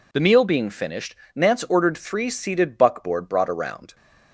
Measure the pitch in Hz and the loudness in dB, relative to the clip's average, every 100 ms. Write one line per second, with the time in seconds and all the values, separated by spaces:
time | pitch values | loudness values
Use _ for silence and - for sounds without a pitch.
0 | _ 139 170 233 214 147 107 - 87 92 | _ 0 4 4 4 0 -2 -6 -10 -8
1 | - - - - 185 240 - 180 170 156 | -12 -16 -16 0 0 0 0 0 0 -4
2 | - 202 240 - - 180 170 117 120 - | -8 -6 -6 -6 -6 -2 -2 4 2 2
3 | 90 87 90 95 92 85 71 52 - _ | -6 -6 -2 -2 0 -4 -8 -10 -20 _
4 | _ _ _ | _ _ _